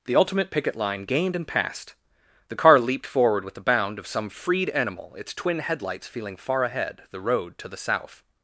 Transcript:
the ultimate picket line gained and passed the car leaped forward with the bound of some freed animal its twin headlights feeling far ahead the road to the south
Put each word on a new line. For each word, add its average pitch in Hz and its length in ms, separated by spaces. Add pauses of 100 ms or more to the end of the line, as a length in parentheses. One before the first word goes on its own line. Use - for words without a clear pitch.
the 123 100
ultimate 185 360
picket 143 240
line 101 300
gained 175 300
and 170 120
passed - 480 (540)
the 113 60
car 156 240
leaped 127 260
forward 110 380
with 95 100
the - 60
bound 107 400
of - 80
some 107 200
freed 180 420
animal 95 440
its 92 200
twin 170 260
headlights 98 480
feeling 104 280
far 131 280
ahead 120 480
the 95 80
road 98 400
to - 80
the 95 100
south - 460 (200)